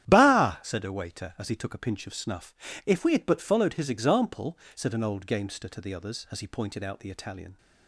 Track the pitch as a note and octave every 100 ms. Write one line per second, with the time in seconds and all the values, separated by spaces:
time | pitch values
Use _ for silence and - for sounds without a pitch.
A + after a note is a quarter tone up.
0 | - G#3 C#4 B3 B2 E2 - A2+ F#2+ G2
1 | F2 - E2+ - G2+ A2+ - - - G#2
2 | - - - F2+ - _ - - - F#3
3 | E4+ D4+ - E3 - A3 F#3+ - C#3+ G#2+
4 | B2 A3+ A#3 - A2+ - - - A#2 A#2
5 | A2 G2+ G2 G#2+ G2 - G2 - G2 F#2
6 | G2+ A#2 - A2 G#2 - G#2 G#2 G2 G2
7 | G2 F#2 - F#2+ F2 F#2+ _ _